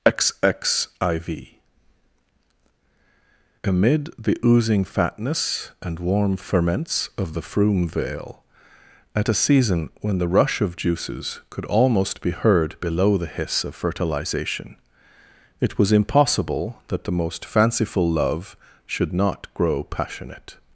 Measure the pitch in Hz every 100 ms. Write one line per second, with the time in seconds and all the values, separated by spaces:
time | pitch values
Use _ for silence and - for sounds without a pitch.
0 | 113 - - - 98 - - - - _
1 | 90 82 82 73 64 _ _ _ _ _
2 | _ _ _ _ _ _ _ _ _ _
3 | _ _ _ _ _ _ 98 92 107 151
4 | 147 - 107 - 120 120 113 101 92 -
5 | 87 - 117 165 - - - _ 90 85
6 | 87 101 101 95 - 92 85 95 165 -
7 | - - 87 80 - - 104 98 85 -
8 | 65 73 78 - _ _ _ - - -
9 | _ 107 104 104 - 139 117 87 76 _
10 | 107 95 87 95 139 - 98 85 87 82
11 | - 62 - - _ - - 104 131 107
12 | 95 - 90 85 113 92 80 - 85 82
13 | 101 98 82 - 78 - 73 - 87 -
14 | 85 73 73 76 76 - - - _ _
15 | _ _ _ _ _ _ 120 - 101 107
16 | 104 143 139 - 78 71 95 113 - 90
17 | - 87 82 - - 110 113 - 110 101
18 | 85 80 69 78 95 - - _ - -
19 | 80 90 101 - - - 85 71 76 -
20 | 76 - 65 - - - _